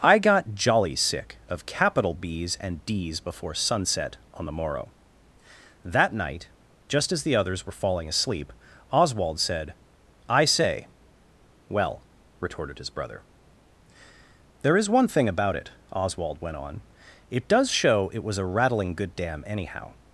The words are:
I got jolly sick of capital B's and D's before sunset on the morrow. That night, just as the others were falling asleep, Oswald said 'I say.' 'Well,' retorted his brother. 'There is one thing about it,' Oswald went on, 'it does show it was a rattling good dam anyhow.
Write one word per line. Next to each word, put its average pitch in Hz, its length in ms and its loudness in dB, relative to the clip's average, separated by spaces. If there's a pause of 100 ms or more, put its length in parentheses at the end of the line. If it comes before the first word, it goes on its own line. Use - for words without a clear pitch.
I 185 140 8
got 196 380 2
jolly 101 400 4
sick - 420 -4 (100)
of 87 200 -8
capital 104 480 0
B's 85 440 -6
and 90 260 -8
D's 87 340 -4
before 87 340 -8
sunset 90 640 -2 (160)
on 85 140 -10
the 76 60 -8
morrow. 78 400 -4 (920)
That 123 300 2
night, 85 340 -6 (400)
just 143 240 0
as 156 120 -2
the 143 120 2
others 92 300 0
were 92 80 -12
falling 90 340 -2
asleep, 80 460 -4 (380)
Oswald 107 500 2
said 80 320 -4 (560)
'I 143 160 6
say.' 92 420 0 (800)
'Well,' 98 340 -2 (380)
retorted 76 380 -8
his 67 100 -12
brother. 58 360 -8 (1400)
'There 156 160 4
is 208 100 2
one 247 220 4
thing 127 180 4
about 98 280 0
it,' - 160 -8 (200)
Oswald 87 480 -4
went 82 160 -8
on, 71 240 -10 (500)
'it - 200 -4
does 254 200 4
show 104 440 4
it 113 100 -6
was 101 140 -2
a 92 140 -2
rattling 107 420 2
good 92 220 -4
dam 80 300 -6
anyhow. - 500 -8 (180)